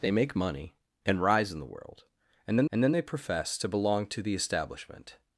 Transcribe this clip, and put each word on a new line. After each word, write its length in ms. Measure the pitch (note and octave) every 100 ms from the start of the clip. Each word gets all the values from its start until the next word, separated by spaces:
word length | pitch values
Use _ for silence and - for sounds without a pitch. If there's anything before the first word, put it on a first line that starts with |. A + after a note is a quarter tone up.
They 100 | G2
make 240 | G2+ C#3+
money, 400 | F#2+ F#2 C#2 D#2 _ _ _
and 160 | - F#2+
rise 300 | F#2 A2 G2+
in 80 | D#2
the 60 |
world, 380 | C2 - G1+ - _ _ _ _
and 140 | - A2+
then 100 | D3
and 140 | A2
then 100 | C3
they 100 | E3+
profess 540 | - D3 - E2 - -
to 100 | G2
belong 380 | G#2 G#2 G#2 G#2
to 140 | -
the 120 | G#2
Establishment. 840 | F#2+ - F2 C#2+ - - G1+ - - _